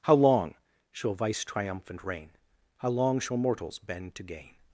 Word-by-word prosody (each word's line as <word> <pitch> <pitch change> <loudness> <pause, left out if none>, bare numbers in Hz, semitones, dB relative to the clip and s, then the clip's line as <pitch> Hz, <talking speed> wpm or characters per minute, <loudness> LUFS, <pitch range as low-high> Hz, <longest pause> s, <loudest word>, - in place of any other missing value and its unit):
How 155 - +10
long 130 - +6 0.4
shall - - -2
vice 110 +2 -1
triumphant 95 -3 -6
reign? 85 -5 -7 0.5
How 125 - -1
long 130 +2 +3
shall 125 -1 -2
mortals 120 -3 -1
bend 90 0 -10
to 105 - -11
gain? 80 -5 -13
100 Hz, 165 wpm, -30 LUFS, 90-125 Hz, 0.5 s, How